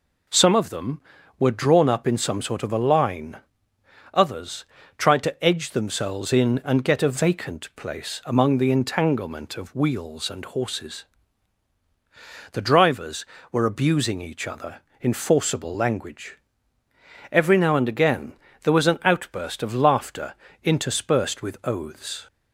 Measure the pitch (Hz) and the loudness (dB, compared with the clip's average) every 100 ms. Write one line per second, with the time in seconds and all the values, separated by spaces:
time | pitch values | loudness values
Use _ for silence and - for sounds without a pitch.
0 | _ _ _ - 180 220 175 87 95 156 | _ _ _ 4 4 4 0 -8 -8 -10
1 | _ - _ _ 131 107 135 170 143 117 | _ -20 _ _ 0 2 4 6 6 2
2 | 131 117 - 101 - 110 107 110 127 156 | 0 -2 -2 -4 -6 -6 -4 -2 2 2
3 | 123 87 78 - _ _ _ _ _ - | 2 -4 -12 -16 _ _ _ _ _ -20
4 | - 175 175 87 87 - - _ - _ | -4 0 0 -2 -12 -14 -16 _ -20 _
5 | 160 147 156 - 170 175 147 123 104 - | 2 4 0 0 0 0 -2 -4 -4 -4
6 | 101 98 101 127 123 123 - 131 131 147 | -6 -6 0 2 2 0 0 0 0 0
7 | 151 131 170 180 - 82 - - 85 80 | 0 0 0 0 -8 -12 -14 -12 -10 -10
8 | - - - 127 135 131 131 131 127 - | -10 -12 0 2 4 4 2 2 0 0
9 | 160 127 90 78 76 - 95 127 151 113 | 0 0 -4 -12 -12 -12 -10 -2 -2 -2
10 | 82 78 - 95 87 131 123 - 78 - | -8 -10 -10 -10 -8 -6 -6 -8 -12 -16
11 | - _ _ _ _ _ _ _ _ _ | -18 _ _ _ _ _ _ _ _ _
12 | _ - - - - - 104 156 180 127 | _ -20 -20 -20 -10 -6 2 6 6 2
13 | 80 78 - - - 120 113 104 143 156 | -8 -12 -14 -20 -6 0 0 0 0 2
14 | 117 95 85 - 95 90 85 - _ _ | -2 -6 -10 -10 -10 -10 -12 -14 _ _
15 | 123 117 - 156 - 92 82 92 117 104 | -4 -4 2 2 2 -6 -6 -2 -2 -2
16 | 87 - - - _ _ _ _ _ _ | -8 -18 -20 -20 _ _ _ _ _ _
17 | _ - - 165 165 190 165 151 120 113 | _ -20 0 2 4 4 4 4 2 2
18 | 156 107 71 - _ _ - 160 156 160 | 2 2 -6 -16 _ _ 2 4 2 2
19 | 185 175 - 92 82 - 113 120 147 127 | 0 0 -2 -8 -8 -6 -4 2 4 4
20 | - - 73 - - _ 165 160 - - | -2 -12 -12 -12 -20 _ -2 0 -2 -6
21 | - 143 92 - 104 - - 101 78 - | 0 0 0 -6 -8 -6 -6 -6 -8 -14
22 | - - - _ _ | -14 -14 -16 _ _